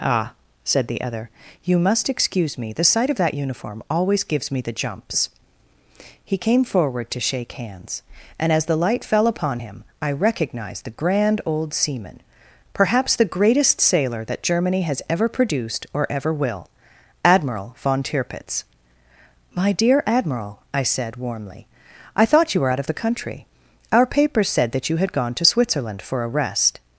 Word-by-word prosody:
"Ah!" - - 0 0.3
said - - +1
the - - -4
other. 115 -2 -6 0.3
"You 180 0 +2
must 205 +8 +2
excuse 180 - 0
me. 110 -3 -7
The 165 - -2
sight 230 - +5
of 285 - -3
that 165 -5 +1
uniform 130 -6 -7
always 185 +6 +1
gives 150 -7 -3
me 135 -2 -3
the 115 - -6
jumps." 115 - -2 1.0
He 195 - -2
came 230 +8 +3
forward 140 - -1
to 125 - -3
shake 120 0 -2
hands 100 -8 -9 0.4
and 160 0 +2
as 155 -1 +2
the 165 -1 +1
light 200 +9 0
fell 215 +1 +3
upon 150 - -2
him 110 -4 -12
I 150 -2 -2
recognized 140 - -2
the 125 - -8
grand 205 - +1
old 155 -1 -2
seaman, 125 -13 -2 0.6
perhaps 245 +7 +3
the 230 - +4
greatest 220 - +4
sailor 130 -10 +3
that - - -7
Germany 180 +2 +1
has 145 -6 -3
ever 195 +8 +1
produced 145 - -2
or 145 0 +1
ever 140 +3 -2
will, 130 - -4 0.6
Admiral 125 - +3
Von 135 0 -1
Tirpitz. 130 -2 -4 0.9
"My 195 +3 +2
dear 255 +7 +4
Admiral!" 125 - -1 0.2
I 140 - +1
said, 120 -1 -1
warmly. 115 -6 -9 0.5
"I 220 +2 +5
thought 315 +4 +4
you - - +1
were 130 - +2
out 130 +2 0
of 140 - -9
the 160 - -4
country. 230 +1 -4 0.5
Our 245 +3 +7
papers 285 -8 +2
said 115 - +1
that 130 +2 -2
you 165 - 0
had 190 +2 -1
gone 120 -3 -2
to 170 - -4
Switzerland 145 - +3
for 125 -3 -4
a - - -5
rest." 140 - +2
155 Hz, 175 wpm, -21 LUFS, 125-200 Hz, 1.0 s, Our